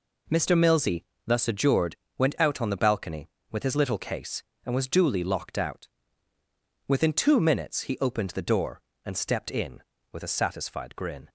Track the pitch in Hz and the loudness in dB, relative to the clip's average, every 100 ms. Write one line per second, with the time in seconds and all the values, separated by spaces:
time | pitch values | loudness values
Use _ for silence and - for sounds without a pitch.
0 | _ _ - 165 - 170 165 160 - 85 | _ _ -2 -2 4 4 6 4 2 -2
1 | _ _ - 120 - 104 143 107 87 - | _ _ -2 0 0 2 4 4 2 -4
2 | _ - 131 - 156 - 113 98 107 104 | _ -2 -2 2 0 0 -2 2 2 2
3 | - 78 71 _ _ 110 135 143 139 104 | -2 -8 -10 _ _ -4 -2 0 0 -2
4 | - 73 65 - _ _ - 123 131 180 | -4 -8 -8 -12 _ _ -4 -4 0 2
5 | 165 98 87 92 - - 82 64 - _ | 2 2 0 -2 -4 -4 -4 -6 -18 _
6 | _ _ _ _ _ _ _ _ - 139 | _ _ _ _ _ _ _ _ -2 2
7 | 160 - - 277 165 113 73 - - 131 | 2 2 4 4 4 2 -2 -8 -6 -2
8 | 131 - 98 - 87 107 76 60 _ _ | -2 0 -4 -4 0 0 0 -8 _ _
9 | 107 98 - 117 - - 78 58 _ _ | -8 -8 -4 -4 -4 -6 -6 -10 _ _
10 | _ 85 87 - 104 82 - - 64 - | _ -10 -8 -2 -2 -4 -10 -10 -10 -8
11 | 90 71 69 | -8 -8 -12